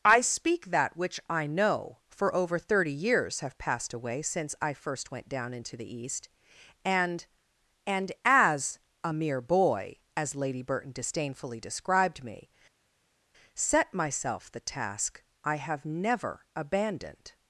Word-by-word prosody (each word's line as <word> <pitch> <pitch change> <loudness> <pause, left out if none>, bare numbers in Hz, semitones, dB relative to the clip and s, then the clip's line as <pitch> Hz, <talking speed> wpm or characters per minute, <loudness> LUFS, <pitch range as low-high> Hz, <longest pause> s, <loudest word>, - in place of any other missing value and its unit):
"I 220 +3 +11
speak 290 - +2
that 175 -2 +2
which 180 +1 -3
I 165 -2 +1
know," 195 +7 +1
for 195 -1 0
over 175 -1 +1
thirty 180 -3 +2
years 200 +10 +2
have 140 -2 -8
passed 120 - -2
away 120 +4 -5
since 155 -2 -2
I 155 -2 0
first 135 -1 -6
went 125 -3 -10
down 125 -3 -5
into 120 -2 -10
the 115 - -10
East, 120 +3 -6 0.6
and 180 -2 +2 0.6
and 190 -1 -1
as 235 - +7 0.2
"a 165 -1 -1
mere 155 -4 -1
boy," 180 +9 +3 0.2
as 150 -2 -1
Lady 135 -2 -3
Burton 135 +1 -4
disdainfully 130 -1 -4
described 185 - +1
me, - - -14 1.0
set 310 -6 +3
myself 155 -7 -2
the - - -11
task - - -3 0.2
I 150 0 +1
have 150 +1 -5
never 190 +11 -2
abandoned. 195 +4 -3
155 Hz, 140 wpm, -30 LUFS, 135-190 Hz, 1.0 s, I